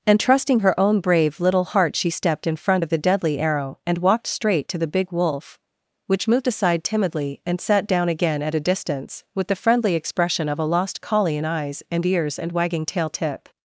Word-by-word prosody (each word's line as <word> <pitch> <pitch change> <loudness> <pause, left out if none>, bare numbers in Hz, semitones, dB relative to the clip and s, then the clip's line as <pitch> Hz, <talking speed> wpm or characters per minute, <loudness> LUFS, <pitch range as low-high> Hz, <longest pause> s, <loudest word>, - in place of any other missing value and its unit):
And 210 -1 +6
trusting 260 0 +4
her 190 -2 +3
own 205 +2 +4
brave 165 -5 +2
little 180 +1 +2
heart 185 -5 +1
she 175 - +1
stepped 165 -1 -1
in 160 - 0
front 185 +1 +1
of 165 - -2
the 165 -1 0
deadly 165 -4 +1
arrow 145 -3 -2
and 175 0 -1
walked 195 +6 +2
straight 195 - 0
to 175 - -4
the 165 - -1
big 185 +4 -2
wolf, 165 -4 -3 0.5
which 195 +3 0
moved 245 +3 +2
aside 180 -8 +1
timidly 160 -10 -2
and 175 0 -2
sat 205 -1 +2
down 175 -3 +1
again 160 -3 0
at 155 +1 -3
a 155 +2 -2
distance, 150 -7 -3
with 190 0 -3
the 200 - +1
friendly 230 -3 +2
expression 165 0 -1
of 145 +1 -3
a 155 - -1
lost 175 +4 -1
collie 205 -8 0
in 155 +1 -3
eyes 150 -3 -4
and 170 +1 -1
ears 170 -6 0
and 170 0 -5
wagging 170 -2 -1
tail 165 -1 -2
tip. 150 -2 -5
175 Hz, 215 wpm, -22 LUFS, 155-190 Hz, 0.5 s, And